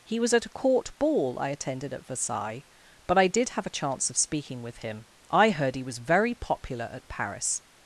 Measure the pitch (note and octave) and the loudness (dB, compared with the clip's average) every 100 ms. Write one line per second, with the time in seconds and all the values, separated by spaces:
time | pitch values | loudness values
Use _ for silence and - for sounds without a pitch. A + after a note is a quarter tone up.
0 | - A3+ A#3 A#3 - - C4 B3+ - - | -4 -2 2 2 2 0 4 4 2 0
1 | D4 C4+ C3 A#2+ C#3 C#3+ - C3 C#3 B2+ | 2 2 0 -2 -4 -4 -6 -6 -6 -10
2 | - B2+ - A2 G#2 A#2 - - - - | -8 -6 -4 -4 -4 -8 -14 -20 -20 -14
3 | - F3+ F#3+ A3+ B3 - F#3+ - D3 C3 | 2 6 6 4 0 -2 -6 -4 -4 -2
4 | - C3 - D#3 - B2+ A#2+ - A#2 A2 | -2 0 0 -2 -6 -10 -10 -10 -10 -10
5 | A2+ _ - E3+ A3 D#3 C3+ C3 B2+ A#2+ | -14 _ 0 4 4 4 0 -2 -8 -8
6 | A#2+ F3 A#3 A#3+ - - - B2 A2+ C3 | 2 2 2 -2 -4 -4 -4 -8 -8 -10
7 | - - G#2 G2 - - - _ | -12 -6 -6 -4 -4 -4 -8 _